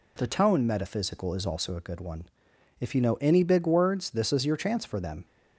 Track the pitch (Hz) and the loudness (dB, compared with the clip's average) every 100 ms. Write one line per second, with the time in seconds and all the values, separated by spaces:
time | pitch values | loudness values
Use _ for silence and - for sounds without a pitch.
0 | _ - - - 208 170 117 104 95 110 | _ -6 -4 2 2 4 2 0 -2 -4
1 | 95 - 92 92 92 80 - 85 - 85 | -4 -4 -4 -2 -2 -4 -6 -6 -6 -8
2 | 87 85 87 _ _ _ _ _ 123 135 | -8 -10 -12 _ _ _ _ _ -2 2
3 | 120 113 143 180 175 180 170 165 185 196 | 2 2 4 4 6 2 4 4 2 0
4 | - 113 110 139 135 151 - 233 - 104 | -4 -2 0 0 0 -2 -2 -4 -4 -6
5 | 87 76 - _ _ | -6 -8 -12 _ _